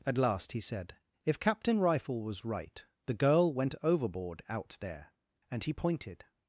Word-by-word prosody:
At 135 -2 0
last 120 -9 +2
he 115 - -3
said, - - -3 0.3
"If 155 -1 +2
Captain 220 +1 +3
Rifle 155 - +2
was 105 -1 -6
right, 110 -2 -6 0.2
the 130 - -1
girl 150 +8 +6
went 135 +2 0
overboard 90 - 0
out - - -6
there," - - -10 0.4
and 120 -3 -3
he 155 - -1
pointed. 155 - -3
135 Hz, 165 wpm, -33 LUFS, 110-165 Hz, 0.4 s, girl